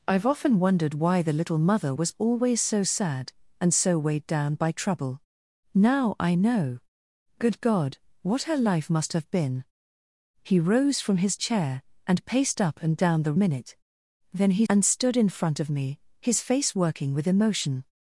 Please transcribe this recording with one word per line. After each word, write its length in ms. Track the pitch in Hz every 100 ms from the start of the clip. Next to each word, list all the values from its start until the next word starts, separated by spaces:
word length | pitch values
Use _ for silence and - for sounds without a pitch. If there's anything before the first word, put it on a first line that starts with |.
| -
I've 180 | 190
often 340 | 233 294 311 208
wondered 360 | 185 185 156
why 260 | 147 165 185
the 120 | 165
little 260 | 147 170 156
mother 340 | 165 214 147
was 220 | 131 170 -
always 420 | 226 240 247 233
so 220 | - 208
sad, 500 | 190 - 185 131 131 _ - _
and 120 | 180
so 260 | - 190 165
weighed 280 | 151 151 -
down 280 | 156 147
by 180 | 151 160
trouble. 480 | 160 - 180 131 127 _ _ _ _ _
Now 420 | 196 220 277 240 -
I 160 | 175
know. 440 | 175 214 240 135 123 _ _ _ _ _ _
Good 220 | 233 -
God, 380 | 240 202 135 - _ _
what 220 | 180 262
her 120 | - 302
life 320 | 220 170 -
must 240 | 160 -
have 180 | 170 -
been!" 340 | 190 139 127 - _ _ _ _ _ _ _
He 160 | - 185
rose 420 | 165 240 285 262
from 180 | - 190
his 180 | 196 -
chair 460 | - 220 143 131 _ - -
and 180 | 180
paced 380 | - 247 269 -
up 200 | 180 -
and 140 | 160 160
down 280 | 175 165
the 100 | 156 151
minute; 380 | 202 131 - - _ _ _ _ _
then 160 | 180 196
he 140 | 185 226
and 160 | 202
stood 320 | 190 - 254 240
in 120 | 208
front 300 | - 170 147
of 100 | 147
me, 300 | 143 135 147 - _
his 200 | - 226
face 320 | - 254 277
working 400 | 202 170 - 139
with 140 | 139 165
emotion. 580 | 196 220 190 147 131 - _